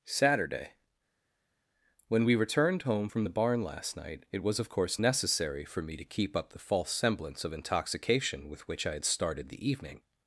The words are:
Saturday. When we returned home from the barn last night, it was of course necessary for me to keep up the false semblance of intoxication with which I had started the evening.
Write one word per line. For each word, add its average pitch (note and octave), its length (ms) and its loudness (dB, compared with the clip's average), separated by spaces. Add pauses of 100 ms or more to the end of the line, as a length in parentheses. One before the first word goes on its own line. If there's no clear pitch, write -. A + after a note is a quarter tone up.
Saturday. G#2+ 640 2 (1400)
When A2+ 180 4
we A#2+ 100 8
returned A2+ 480 2
home G#2 260 0
from G#2+ 200 0
the F#2+ 60 0
barn A#2 320 2
last - 340 -6
night, D#2+ 360 -10
it G2 100 -2
was G#2 180 0
of A2+ 100 -4
course F#2 320 0
necessary E2 680 0
for - 180 -6
me D#2+ 140 -6
to - 80 -10
keep - 320 -2
up - 160 -4
the - 60 -16
false - 320 0
semblance F2 540 -2
of D#2 80 -4
intoxication D#2+ 960 0
with - 200 -12
which - 180 -4
I D#2+ 60 -2
had D2+ 120 -6
started D2 440 -2
the A2+ 200 -4
evening. C3+ 340 -6 (240)